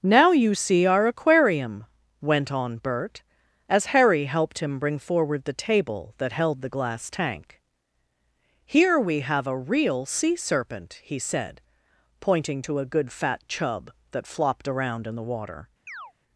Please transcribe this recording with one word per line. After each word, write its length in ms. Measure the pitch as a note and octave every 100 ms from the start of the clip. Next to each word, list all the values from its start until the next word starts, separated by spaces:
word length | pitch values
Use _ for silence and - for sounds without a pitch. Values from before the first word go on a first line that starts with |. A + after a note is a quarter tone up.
"Now 280 | F#3+ A#3 E4+
you 240 | E4 A3+
see 320 | G3+ - F3 F#3
our 180 | F#3+
aquarium," 800 | A3 - - D#4+ B3+ D#3 B2 G2+ G#2+ _ _ _
went 300 | D3 D3 C#3
on 260 | C3+ B2 A2+
Bert 440 | C3+ B2 F#3+ - _ _ _ _ -
as 240 | G3 -
Harry 320 | C4+ B3 D#3
helped 320 | C#3 D#3+ D#3 -
him 220 | D3+ C3+
bring 180 | D3 D3
forward 480 | - F3 D3+ D3
the 80 | C#3
table 640 | C#3 - G#3+ C#3 G2+ G2+ -
that 140 | C3
held 320 | C#3+ E3 C3
the 60 | C3
glass 420 | C3 B2 A2+ -
tank. 500 | - - E2+ - _ _ _ _ _ _ _ _ _ _ _
"Here 340 | _ C#4+ F#4 E4
we 200 | F#3+ D3+
have 260 | C3 C#3+
a 120 | C3+ C3
real 500 | B2+ C4+ C4 B2+ C3+
sea 280 | - D#4
serpent," 680 | F4 - D3 A#2+ G#2+ E2+ -
he 160 | - C#3
said, 420 | - D3+ G2 - _ _ _ _ _ _
pointing 440 | - E3+ D3+ C#3
to 180 | B2+ C#3+
a 60 |
good 260 | C3 D#3 C3
fat 320 | - D3 B2 _
chub 420 | - D3 G#2 - _ _
that 140 | B2+ -
flopped 420 | - C#3+ B2+ C#3+
around 360 | C3 C3 A#2
in 120 | A2 A#2
the 140 | A2+
water. 380 | A#2 G#2 D#2 - _ - - A5 _ _